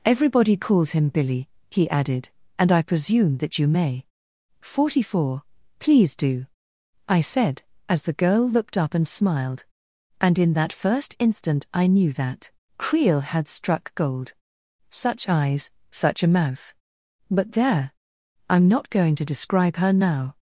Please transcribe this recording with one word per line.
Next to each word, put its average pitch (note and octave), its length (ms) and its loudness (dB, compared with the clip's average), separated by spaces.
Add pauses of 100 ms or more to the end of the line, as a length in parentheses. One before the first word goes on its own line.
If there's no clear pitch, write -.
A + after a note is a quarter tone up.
Everybody A#3+ 540 2
calls F3+ 360 0
him D3+ 180 0
Billy," C3 400 -4 (180)
he F3 220 -2
added," C3+ 400 -2 (300)
and F#3 120 4
I E3+ 100 4
presume E3 560 0
that D3+ 200 -6
you D3 100 2
may." D3+ 380 -2 (560)
Forty C#4+ 440 -2
four C#3+ 360 -2 (360)
Please B3+ 380 4
do!" C3 300 -2 (640)
I F3+ 120 2
said, - 440 -2 (220)
as E3 180 -2
the D#3 120 -4
girl G#3 320 2
looked A3+ 300 -2
up D#3 160 -2
and E3 120 2
smiled. C3+ 600 -2 (560)
And F3+ 160 2
in E3+ 160 4
that D#3 180 0
first - 480 -4
instant E3+ 540 0
I F3+ 120 2
knew F#3 280 2
that C3 360 -6 (280)
Creel A#3 420 2
had D3 260 -4
struck - 480 -6
gold! C3 380 -4 (580)
Such - 380 -6
eyes, C#3+ 420 0 (200)
such - 320 -2
a F3 60 2
mouth, E3 480 -2 (560)
but F#3+ 220 -2
there, A3 380 0 (560)
I'm F3+ 200 6
not - 240 0
going E3 240 2
to D3+ 180 -4
describe F3 460 0
her F#3+ 160 0
now D#3 420 0 (200)